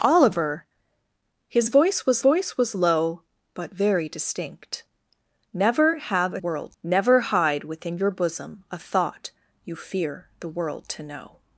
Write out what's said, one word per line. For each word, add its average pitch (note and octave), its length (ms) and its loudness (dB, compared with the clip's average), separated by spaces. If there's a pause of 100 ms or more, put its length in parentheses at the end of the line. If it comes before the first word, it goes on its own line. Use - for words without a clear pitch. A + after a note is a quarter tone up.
"Oliver" F3+ 640 2 (800)
his A#3 220 0
voice E4+ 380 4
was B3+ 160 0
voice D#4+ 400 2
was A#3 160 0
low E3+ 480 2 (320)
but F3 180 -10
very F#3 360 0
distinct, - 760 -10 (680)
"never D4+ 460 2
have F#3 360 -2
a F#3+ 60 -6
world; E3 460 -6
never G3 380 4
hide D#3+ 420 0
within D#3+ 340 -8
your G3 140 0
bosom E3 640 -6
a F3 60 -10
thought - 520 -2 (340)
you E3 120 -8
fear D3 540 -6 (100)
the E3+ 80 -8
world D#3+ 400 -6
to - 160 -10
know. D3 340 -14 (180)